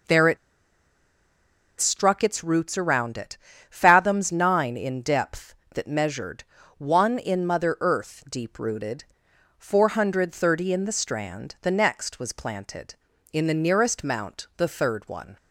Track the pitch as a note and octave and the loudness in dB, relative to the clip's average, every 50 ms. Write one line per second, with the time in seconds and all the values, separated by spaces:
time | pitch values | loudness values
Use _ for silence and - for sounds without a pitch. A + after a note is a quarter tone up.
0 | _ - E3 D#3+ D#3+ E3 D3+ _ _ _ _ _ _ _ _ _ _ _ _ _ | _ 4 4 6 6 4 2 _ _ _ _ _ _ _ _ _ _ _ _ _
1 | _ _ _ _ _ _ _ _ _ _ _ _ _ _ _ - - - - - | _ _ _ _ _ _ _ _ _ _ _ _ _ _ _ -4 -2 -2 -2 2
2 | - F#3+ G3 - - G#3 - - - E3 D#3+ E3 D#3+ - - F#3+ F3+ E3 C#3 B2+ | 2 2 4 4 0 0 0 -4 -2 0 0 0 0 -2 -6 -4 0 0 0 0
3 | A#2 A#2+ A2+ G#2+ G2 _ - _ _ - - - - _ - - - F3+ F3 F#3 | 0 -4 -8 -10 -12 _ -16 _ _ -20 -20 -20 -20 _ -6 6 8 10 10 10
4 | F3+ G3+ G3+ G3+ F#3+ - F3 E3+ F3 F#3 F#3 E3+ C#3+ A#2+ A#2+ A2+ F#2+ C3 C3 B2+ | 8 4 0 0 -2 -2 0 2 2 4 4 2 0 -2 -4 -6 -6 -6 -6 -6
5 | A#2+ - D3 C3 - - - - - - - _ _ _ - - - - D3 D3+ | -2 0 0 0 0 -4 -10 -20 -20 -20 -20 _ _ _ -10 -8 -8 -4 -2 -2
6 | D3+ D#3 C#3 C3+ G2 F2 - - - _ _ - - - _ _ C#3+ C#3 D#3+ F3+ | -2 -2 -4 -8 -10 -10 -12 -14 -20 _ _ -20 -20 -20 _ _ -4 2 2 4
7 | G3+ A3+ A#3+ B3 - G#3 F#3 F3+ F3+ F3 F3 E3 E3+ E3+ - _ - F3+ D#3 G#2+ | 4 2 0 -4 -2 -2 -2 -2 0 -2 -2 0 0 -2 -2 _ 0 0 0 0
8 | - - - - - C3+ - C3 A#2 - _ - A#2+ A2+ G#2+ G#2+ G#2+ G#2+ A#2+ D3 | -4 -10 -18 -20 -18 -10 -8 -8 -8 -10 _ -8 -6 -6 -6 -6 -6 -8 -8 -10
9 | - _ _ _ _ _ _ _ _ _ _ _ - - - G3+ G#3+ G#3+ - A3 | -12 _ _ _ _ _ _ _ _ _ _ _ -10 0 2 4 4 4 2 0
10 | G#3 G3 F#3 F#3+ F#3 E3+ - - F#3 E3+ E3 E3 F3+ F#3+ F3+ F#3 F#3+ G#3+ G#3+ - | 0 0 0 0 -2 -2 -2 0 0 0 2 0 0 -2 -2 -2 -2 -4 -4 -6
11 | - - B2+ A2 G2+ F#2 E2+ G#2 A#2+ - - _ - F3+ F#3 G3+ G#3+ E3+ - - | -4 -4 -6 -6 -6 -8 -10 -12 -14 -16 -18 _ -2 -2 2 2 2 2 0 -2
12 | - - - - B2+ A#2 - - - B2 G#2+ G2 G2 - - F2+ - - - _ | -12 -12 -10 -10 -12 -12 -12 -8 -8 -8 -8 -8 -12 -12 -14 -16 -16 -16 -20 _
13 | _ _ _ _ _ _ - D#3 D#3+ D#3+ D#3 D#3+ D#3+ E3+ F#3 G3+ A#3 A#3 - - | _ _ _ _ _ _ -4 -2 -2 0 0 0 2 2 2 2 2 0 -2 -6
14 | - C#3+ B2+ A2 G#2 D#2 - - - _ _ - F3 E3 - - D#3 B2 A2 G#2 | -4 -4 -4 -4 -6 -10 -12 -16 -20 _ _ -4 -4 -4 -2 -2 -2 -2 -2 -4
15 | - - F#2 E2+ - - G2 _ _ _ | -8 -10 -12 -12 -12 -16 -20 _ _ _